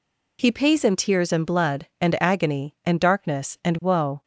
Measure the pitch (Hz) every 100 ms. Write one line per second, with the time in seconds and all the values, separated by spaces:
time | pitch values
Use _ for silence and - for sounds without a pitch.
0 | _ _ _ - 247 233 285 311 233 190
1 | - 190 175 165 165 175 160 139 - _
2 | 175 180 175 190 160 139 143 _ - 170
3 | 175 196 - 139 139 - 175 165 180 175
4 | 143 143